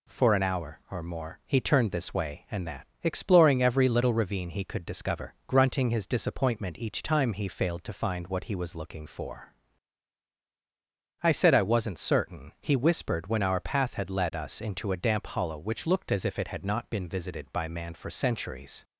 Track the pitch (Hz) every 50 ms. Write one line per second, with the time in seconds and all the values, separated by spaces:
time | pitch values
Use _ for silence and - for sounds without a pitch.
0 | _ _ - - 135 117 104 98 98 95 92 90 80 73 73 _ _ _ 101 90
1 | 82 87 85 82 80 85 - _ _ _ - 131 - - 156 135 120 98 - 87
2 | - - - 95 80 76 73 - _ _ 113 98 87 82 73 67 - _ _ _
3 | - 165 - - - - 185 175 165 147 135 127 127 127 123 135 131 127 113 120
4 | 123 127 110 113 104 87 101 92 90 85 80 98 95 - - 101 85 - 87 -
5 | - - 87 - - - _ _ _ - 127 135 131 135 - 139 131 120 120 113
6 | 98 _ - 113 - - - - 135 127 113 - 107 92 85 - 120 107 - -
7 | - - 160 151 139 120 98 98 104 95 - - 104 90 85 85 _ - 101 -
8 | - 98 90 90 85 87 95 90 - - 104 87 87 82 - 82 78 - - 80
9 | 76 73 - - 78 67 60 - - - _ _ _ _ _ _ _ _ _ _
10 | _ _ _ _ _ _ _ _ _ _ _ _ _ _ _ _ _ _ _ _
11 | _ _ _ _ - 170 160 - - 170 143 117 98 98 117 117 107 110 87 -
12 | - - 151 123 87 - - 71 67 76 - _ - - 143 123 120 160 165 -
13 | - - 95 82 82 92 113 107 101 95 92 90 _ - - 143 135 123 - -
14 | 98 92 95 95 90 85 - 80 78 80 - - 110 107 95 - - 101 92 90
15 | - 117 107 104 - - - - 92 82 80 76 80 104 110 - - 156 180 185
16 | _ - 110 95 - 104 - - 92 - - 82 85 98 104 117 - _ - 101
17 | 92 82 90 92 80 92 80 78 71 _ - 87 82 82 82 85 85 85 80 -
18 | - 82 - - - 127 117 - - - 67 65 67 - - - - _ _